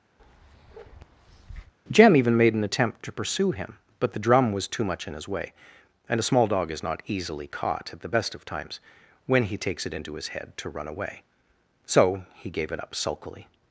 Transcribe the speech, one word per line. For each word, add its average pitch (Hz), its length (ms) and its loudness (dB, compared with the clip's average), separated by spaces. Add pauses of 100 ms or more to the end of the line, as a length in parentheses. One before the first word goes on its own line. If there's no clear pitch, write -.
(1900)
Jem 214 280 10
even 120 180 4
made 117 180 6
an 107 120 0
attempt - 380 -2
to - 100 -12
pursue 185 400 -2
him, - 240 -12 (240)
but 123 120 -2
the 110 60 -6
drum 120 320 4
was 98 160 -2
too - 160 -4
much 90 240 -4
in 87 60 -10
his 78 160 -12
way, 87 240 -6 (560)
and 117 100 0
a 110 80 -2
small 123 180 4
dog 92 260 -2
is 78 120 -8
not 82 240 -4
easily 82 400 -6
caught - 460 -6
at 85 80 -16
the - 80 -10
best 113 260 0
of 85 100 -18
times - 360 -10 (440)
when 127 200 4
he 98 120 -6
takes - 280 -6
it 80 80 -6
into 76 220 -10
his 73 140 -10
head - 280 -10
to - 120 -10
run 76 180 -10
away. 82 360 -10 (640)
So 98 380 4 (120)
he - 140 -12
gave 80 220 -4
it 80 100 -6
up - 120 -14
sulkily. - 540 -8 (240)